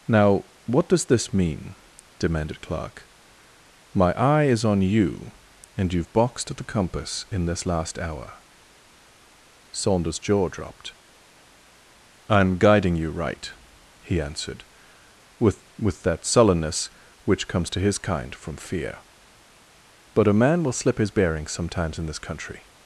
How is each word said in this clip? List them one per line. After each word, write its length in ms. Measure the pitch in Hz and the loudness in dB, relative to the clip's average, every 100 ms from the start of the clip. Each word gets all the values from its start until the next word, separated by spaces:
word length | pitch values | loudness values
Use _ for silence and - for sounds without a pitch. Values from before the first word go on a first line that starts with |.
| - | 4
"Now, 380 | 110 104 98 - _ | 4 6 4 -2 _
what 240 | - 131 - | 0 0 2
does 160 | 175 | 0
this 280 | - 120 - | 4 0 2
mean?" 420 | 98 87 71 - - - - _ _ | 0 0 -2 -12 -18 -20 -20 _ _
demanded 440 | 90 82 78 76 | -2 -2 -4 -10
Clark; 460 | - 80 - - - _ _ - - _ _ _ _ | -8 -8 -8 -14 -20 _ _ -20 -20 _ _ _ _
"my 200 | 101 90 | 2 2
eye 320 | - 127 151 | 4 2 4
is 200 | 143 117 | 4 2
on 160 | 113 98 | 2 2
you, 500 | 95 110 87 - - - - - - - | 4 4 2 -2 -14 -20 -20 -20 -14 -4
and 160 | 92 | -2
you've 200 | 87 80 | 0 0
boxed 420 | 110 123 - - | 0 0 -2 -12
the 80 | 135 | -10
compass 640 | 127 113 90 73 71 - - | -6 -4 -4 -6 -8 -10 -8
in 140 | 98 | -4
this 200 | 85 85 | -4 -4
last 340 | 92 85 78 - | -2 -4 -4 -8
hour." 400 | 85 76 - - _ _ _ _ _ _ - _ - _ _ _ - | -10 -10 -14 -20 _ _ _ _ _ _ -20 _ -20 _ _ _ -14
Saunders' 480 | - 110 92 82 78 | -4 0 0 -2 -6
jaw 300 | - 101 85 | -2 0 0
dropped. 440 | - - - - - _ _ _ _ - - _ _ _ _ _ _ - | -6 -14 -14 -20 -20 _ _ _ _ -20 -20 _ _ _ _ _ _ 0
"I'm 280 | 104 92 90 | 2 4 4
guiding 380 | 104 104 92 | 6 6 4
you 160 | 85 80 | 0 -2
right," 420 | 80 73 - - - - - - _ | -6 -8 -8 -14 -18 -20 -20 -20 _
he 220 | - 87 | -4 -4
answered, 420 | 73 90 - 65 - _ - - _ _ _ _ | -4 -8 -10 -12 -18 _ -20 -20 _ _ _ _
with 240 | 110 - - - | 0 0 -14 -4
with 260 | 107 - | -4 0
that 220 | 92 82 | -4 -2
sullenness 640 | - 131 110 85 78 - - - - _ | 0 4 6 4 -2 -6 -8 -14 -20 _
which 220 | - 95 - | -2 0 0
comes 220 | 92 82 | -4 -4
to 100 | 95 | -2
his 180 | 101 98 | -2 -2
kind 340 | - 80 60 | -4 -6 -8
from 240 | - - 71 | -14 -14 -14
fear, 440 | - 92 62 - - - _ _ _ _ _ _ - _ _ | -8 -8 -8 -12 -20 -20 _ _ _ _ _ _ -20 _ _
"but 120 | 110 104 | 2 4
a 60 | |
man 300 | 104 127 175 | 6 4 2
will 80 | 151 | 0
slip 260 | - 135 - | 0 -2 0
his 140 | 104 | 0
bearings 400 | - 90 78 76 | 2 0 0 -6
sometimes 480 | - 85 - 82 78 | -8 -6 -4 -4 -4
in 80 | 80 | -8
this 120 | - | -8
country." 500 | - 80 - - - _ | -10 -12 -12 -16 -20 _